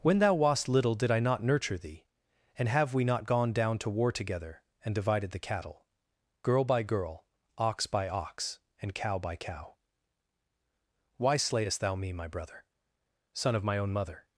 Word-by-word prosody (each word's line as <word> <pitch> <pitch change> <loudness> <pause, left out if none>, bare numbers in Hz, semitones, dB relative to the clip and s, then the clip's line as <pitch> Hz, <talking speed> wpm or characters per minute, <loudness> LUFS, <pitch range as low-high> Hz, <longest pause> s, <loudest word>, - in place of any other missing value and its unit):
When 165 +5 +6
thou 205 -1 +7
wast 150 -6 +4
little 125 -3 +4
did 120 +3 +1
I 115 - +4
not 125 -1 +1
nurture 130 -6 +2
thee, 80 -2 -15 0.5
and 125 - 0
have 140 +2 +2
we 130 - +4
not 120 -3 0
gone 120 0 +2
down 110 0 +1
to 110 - -3
war 120 +3 +1
together 85 -7 -6 0.2
and 110 - -3
divided 105 -2 0
the - - -8
cattle, - - -7 0.6
girl 130 +2 +4
by 125 -3 +2
girl, 95 -7 -4 0.3
ox 110 -1 +1
by 100 -2 -1
ox, 100 +1 -5 0.2
and 100 -2 -7
cow 100 -2 -2
by 85 -2 -6
cow? - - -11 1.4
Why 135 +4 +3
slayest 110 -8 +1
thou 95 -2 0
me, 95 -1 -5
my 85 -1 -8
brother, - - -10 0.7
son 125 -4 +1
of 105 - -3
my 100 -1 +1
own 100 0 -1
mother? 100 -4 -4
110 Hz, 180 wpm, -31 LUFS, 100-125 Hz, 1.4 s, thou